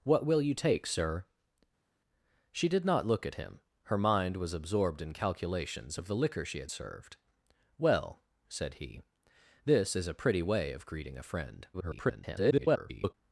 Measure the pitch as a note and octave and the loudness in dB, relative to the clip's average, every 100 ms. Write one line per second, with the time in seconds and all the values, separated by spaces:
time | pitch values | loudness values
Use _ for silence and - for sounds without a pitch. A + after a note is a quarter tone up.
0 | C3+ D3+ D3+ D#3 C#3+ C#3 D#3+ F#2+ - - | 4 4 4 2 2 2 2 2 0 -2
1 | D#2+ E2 - _ _ _ _ _ _ _ | 0 -2 -6 _ _ _ _ _ _ _
2 | _ _ _ _ _ - F3 F#3 F#3 D3+ | _ _ _ _ _ -2 2 2 4 2
3 | G#2 A2 - - G1+ G1+ _ _ - G2+ | 4 0 0 -8 -10 -14 _ _ -2 2
4 | G#2+ G2+ F#2 F#2 E2+ E2+ D#2 G#2 F#2 D2+ | 4 4 2 -2 -4 -4 0 2 2 0
5 | D#2+ D#2+ G#2 F2 F2 F2+ D2 - A1+ - | -10 -2 -2 -2 -4 -4 -4 -8 -8 -10
6 | F2+ G#2 D3+ - D2 C#2+ C2 - G#1 G1+ | -4 -2 0 -2 -6 -8 -8 -10 -10 -12
7 | - - _ _ _ _ _ - D#3 F2+ | -16 -20 _ _ _ _ _ 0 4 4
8 | G1+ - _ _ _ - D2 - C2+ G#1+ | 2 -14 _ _ _ -6 -6 -6 -12 -12
9 | - _ _ _ _ _ - C#3 F#2+ F#2 | -20 _ _ _ _ _ 4 4 4 0
10 | E2+ - C3+ F#2 E2+ G#2+ D2 B1+ - D#2+ | -2 0 2 2 2 0 0 -6 -8 -8
11 | C#2 C2 - F2 C2+ G1+ - F#2 F2+ - | -8 -12 -6 -6 -6 -12 -12 -8 -8 -2
12 | - - - - - C#3 - D3 - - | -2 -2 -10 2 4 4 4 2 -2 -4
13 | - _ _ | -6 _ _